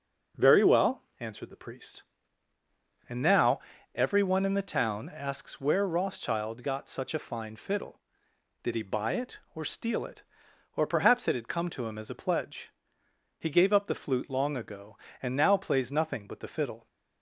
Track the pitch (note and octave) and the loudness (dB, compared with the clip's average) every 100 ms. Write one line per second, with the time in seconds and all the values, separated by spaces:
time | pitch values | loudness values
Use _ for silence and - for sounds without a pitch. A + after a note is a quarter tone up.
0 | _ _ _ - C3 D#3+ G#3 A#2 F3 C4 | _ _ _ 4 6 8 8 6 4 0
1 | _ _ A2+ G#2+ G#2 - - B2+ - - | _ _ -10 -8 -14 -14 -14 -12 -12 -14
2 | _ _ _ _ _ _ _ _ _ _ | _ _ _ _ _ _ _ _ _ _
3 | - B2 D3 G3 B2 C#3 - - _ - | -10 -4 2 4 4 2 -6 -20 _ -2
4 | B2+ G3+ F#3+ F#3 G3 G3 G3 D3 A#2 G#2 | 2 2 2 2 2 -2 -2 0 0 -2
5 | C#3+ D3+ C#3 C#3 - - C#3 F3+ G3+ E3 | -8 -8 -6 -6 -10 -4 0 2 0 0
6 | F#3+ - - A2 G#2+ A2+ B2+ C3+ - - | -2 -6 -2 -2 0 -2 -2 -4 -6 -6
7 | C3 D#3 - A#2 A2 G#2+ - G3 B1+ - | -4 -4 -4 -6 -6 -10 -4 -4 -4 -14
8 | _ _ _ _ _ _ B2 A2+ G2 G#2+ | _ _ _ _ _ _ -2 -2 -2 -2
9 | G#2+ F3 B3 - _ E3 D#3 - A#3 G3+ | 0 -2 -4 -12 _ -6 -2 -2 0 -2
10 | A#2+ - _ _ _ _ _ - D#3 D#3 | -4 -10 _ _ _ _ _ -2 0 4
11 | F3+ B3 - B2+ A2+ E3+ F3 - A2+ A2 | 4 4 0 -2 -4 -4 -4 -4 -6 -6
12 | A2 A#2+ F#3+ E3 C#3 - - _ _ _ | -8 -6 -2 -2 -4 -12 -16 _ _ _
13 | _ _ _ _ E3 D#3 F#3 G3+ G3+ D3+ | _ _ _ _ 2 4 6 2 0 -6
14 | - B2+ - C3 C#3+ C#3 G#2+ G2+ G#2 - | 0 -2 0 -2 0 -2 -8 -12 -14 -18
15 | - - B2+ C3 D#3+ G3 - C3+ B2 C#3+ | -20 -8 -4 2 2 2 2 0 2 -2
16 | D#3+ A#2+ G2+ A2 - - C3+ A2+ _ _ | -2 -6 -8 -10 -8 -4 -4 -6 _ _
17 | _ _ | _ _